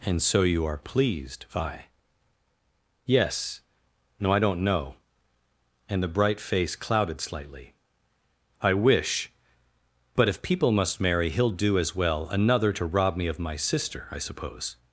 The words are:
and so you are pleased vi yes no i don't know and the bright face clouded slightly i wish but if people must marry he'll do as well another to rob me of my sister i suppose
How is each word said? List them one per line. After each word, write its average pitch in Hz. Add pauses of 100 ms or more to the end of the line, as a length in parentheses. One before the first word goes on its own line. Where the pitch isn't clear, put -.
and 87
so -
you 87
are 78
pleased 87
vi - (1200)
yes - (580)
no 98
i 101
don't 95
know 80 (920)
and 95
the 92
bright 104
face 90
clouded 101
slightly 71 (840)
i 98
wish 101 (840)
but 117
if 98
people 175
must 98
marry 87
he'll 80
do 95
as 82
well 80
another 107
to 87
rob 92
me 90
of 76
my 80
sister -
i 76
suppose - (160)